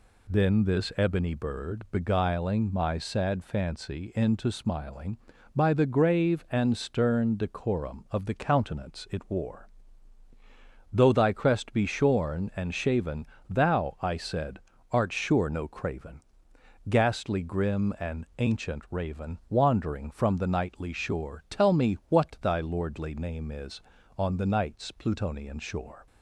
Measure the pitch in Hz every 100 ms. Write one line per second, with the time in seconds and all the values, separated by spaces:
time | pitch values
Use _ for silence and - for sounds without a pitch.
0 | _ _ - 95 95 104 98 92 - -
1 | 101 90 87 78 76 67 76 107 - 98
2 | 85 95 90 87 87 107 107 95 82 80
3 | - 107 95 98 - 107 90 80 - 73
4 | 95 - 110 110 120 - - 82 73 67
5 | 82 113 - - - 143 156 151 143 131
6 | 165 170 170 170 - 123 123 117 - -
7 | 120 117 117 107 104 - - 90 69 69
8 | - 104 101 - - 143 - 76 65 -
9 | - 98 - 95 69 - - - - -
10 | - - - - - - - - - 101
11 | 127 123 110 101 139 117 - 113 101 -
12 | 143 123 78 80 98 - 87 - 139 127
13 | 85 76 - - - 95 160 147 76 -
14 | 90 85 - 87 73 - - _ _ 120
15 | 101 - - 143 80 80 76 - 85 65
16 | - 67 _ - _ - - - - 113
17 | 117 117 - 98 82 92 101 101 101 -
18 | 85 80 - - 120 110 - 76 - 90
19 | 82 76 78 85 - 113 143 113 85 71
20 | 76 - 113 92 92 90 90 - 90 82
21 | - 80 73 71 _ - 202 170 120 95
22 | _ 165 - - 101 85 80 87 82 76
23 | 78 73 87 80 78 71 69 - - -
24 | _ - 95 92 98 107 87 - - -
25 | 120 101 95 73 69 73 - 80 - -
26 | - _